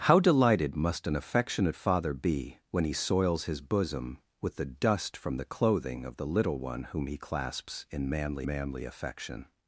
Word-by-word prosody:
How 170 +4 +10
delighted 120 - +6
must 85 +3 -1
an 75 - 0
affectionate 95 -1 +1
father 90 -6 +1
be 70 -1 -2
when 90 -3 +2
he 75 - -1
soils 85 +3 +2
his 75 -4 -4
bosom 70 -7 -2 0.2
with - - -3
the - - -3
dust 65 -2 0
from 65 - -4
the 65 - -5
clothing 70 - +1
of 65 - -10
the - - -5
little 70 - +1
one 65 -2 -6
whom 75 - -4
he 70 +1 -6
clasps - - -5
in 70 -2 -3
manly 75 -2 -2
manly 70 -2 -4
affection 60 - -8
75 Hz, 180 wpm, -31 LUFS, 70-90 Hz, 0.2 s, How